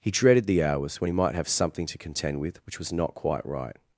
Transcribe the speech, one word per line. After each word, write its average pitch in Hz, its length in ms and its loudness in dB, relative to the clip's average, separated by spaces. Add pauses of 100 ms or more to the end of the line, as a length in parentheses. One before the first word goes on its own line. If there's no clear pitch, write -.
He - 80 -2
dreaded 123 380 6
the 90 160 4
hours 71 360 0
when 87 100 -2
he 85 60 -2
might 90 220 2
have 85 140 -4
something 85 380 -2
to - 120 -12
contend 73 400 -6
with 78 260 -8
which - 140 -14
was 82 140 -8
not 82 220 -2
quite 76 300 -4
right. 65 300 -8 (220)